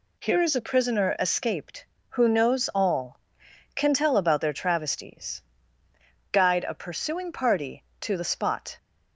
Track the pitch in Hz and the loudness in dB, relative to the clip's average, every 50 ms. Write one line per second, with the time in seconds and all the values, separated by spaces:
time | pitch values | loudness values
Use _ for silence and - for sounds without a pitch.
0 | _ _ _ _ - 220 339 349 349 320 285 254 - - - 254 240 240 233 214 | _ _ _ _ -2 0 2 2 2 2 0 -2 -4 2 0 2 2 2 0 2
1 | 196 185 - - 180 180 - - - 240 202 151 - - - - - _ _ _ | 2 0 0 -2 -2 -2 -2 -2 -2 -2 -2 -2 -6 -12 -20 -20 -20 _ _ _
2 | _ _ - - 240 226 220 226 226 233 262 254 - - - 196 196 185 160 135 | _ _ 0 2 4 4 4 4 4 4 2 0 -2 -2 0 2 2 2 2 0
3 | 127 123 - _ _ _ _ _ - - - - _ _ _ - - 294 285 - | -2 -6 -14 _ _ _ _ _ -20 -20 -20 -20 _ _ _ 0 2 2 2 2
4 | 294 302 269 208 170 165 151 147 165 151 147 - - 185 175 160 151 147 - - | 2 2 2 4 4 4 2 2 2 -2 -2 -2 0 0 0 0 -2 -4 -8 -8
5 | - - - - - - - - _ _ _ _ _ _ _ _ _ _ _ _ | -10 -18 -18 -14 -12 -12 -12 -14 _ _ _ _ _ _ _ _ _ _ _ _
6 | _ _ _ _ _ _ - 196 185 180 180 180 175 - 156 _ - 185 170 - | _ _ _ _ _ _ 2 2 4 4 2 2 -2 -4 -8 _ -10 -10 -8 -8
7 | - - 320 359 370 359 - - 254 240 208 160 147 131 131 - _ _ _ _ | -6 -4 -4 -4 -6 -8 -6 -2 0 2 2 0 -2 -8 -10 -14 _ _ _ _
8 | - - 202 170 170 - - _ 208 175 123 - _ - - - _ _ _ _ | -6 -4 -4 -4 -2 -6 -4 _ -2 -2 -2 -2 _ -14 -16 -16 _ _ _ _
9 | _ _ _ | _ _ _